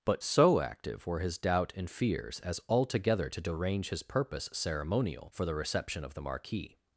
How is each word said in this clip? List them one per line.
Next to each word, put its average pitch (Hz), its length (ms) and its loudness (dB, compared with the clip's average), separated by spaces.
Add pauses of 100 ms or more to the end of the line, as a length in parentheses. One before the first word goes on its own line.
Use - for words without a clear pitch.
But - 200 2
so 151 400 6
active - 440 -6
were 85 140 0
his 87 180 -2
doubt 90 380 2
and 90 140 -6
fears 87 500 -2
as 87 300 -4
altogether 113 600 2
to - 140 -8
derange 90 480 0
his 87 120 -2
purpose - 500 -2
ceremonial 80 800 -2
for 95 120 -4
the 82 120 0
reception 76 480 -2
of 67 100 -10
the 73 80 -8
Marquis. 69 560 -6 (200)